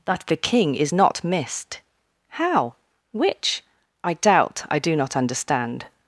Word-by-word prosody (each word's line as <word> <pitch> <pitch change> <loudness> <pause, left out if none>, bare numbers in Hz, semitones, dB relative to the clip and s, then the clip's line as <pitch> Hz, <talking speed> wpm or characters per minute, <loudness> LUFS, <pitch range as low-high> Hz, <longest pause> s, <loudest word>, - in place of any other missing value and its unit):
"That 185 -1 -2
the 160 - +1
King 205 - +2
is 150 +5 0
not 190 -1 +3
missed." 180 +2 -4 0.5
"How? 340 +2 0 0.3
Which? - - 0 0.4
I 175 - 0
doubt 200 +5 +3
I 150 - +2
do 165 +1 0
not 135 -2 -1
understand." 125 -2 -2
165 Hz, 140 wpm, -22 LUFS, 140-185 Hz, 0.5 s, not